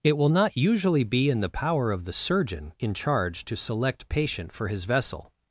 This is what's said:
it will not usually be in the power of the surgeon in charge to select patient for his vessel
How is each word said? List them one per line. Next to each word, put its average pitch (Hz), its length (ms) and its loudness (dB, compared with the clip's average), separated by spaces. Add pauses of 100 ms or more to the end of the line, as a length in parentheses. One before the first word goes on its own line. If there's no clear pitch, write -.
it 147 140 4
will 147 120 6
not 185 280 2
usually 175 460 4
be 123 260 2
in 120 120 0
the 92 80 0
power 139 420 -2
of 92 140 -4
the 87 80 -6
surgeon 92 680 -2
in 107 160 -2
charge 95 500 -2
to 113 100 -6
select 120 540 -4
patient 147 420 -2
for - 160 -6
his 95 180 -4
vessel 120 460 -2 (200)